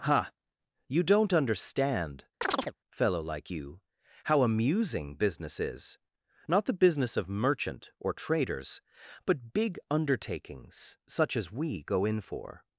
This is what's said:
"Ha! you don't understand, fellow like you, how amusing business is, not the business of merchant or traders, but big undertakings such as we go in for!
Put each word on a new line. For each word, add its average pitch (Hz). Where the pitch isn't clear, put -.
"Ha! 135
you 156
don't 202
understand, 117
fellow 95
like 78
you, 82
how 151
amusing 113
business 82
is, 67
not 180
the 240
business 156
of 92
merchant 101
or 92
traders, 87
but 123
big 214
undertakings 113
such -
as 90
we 110
go 98
in 107
for! -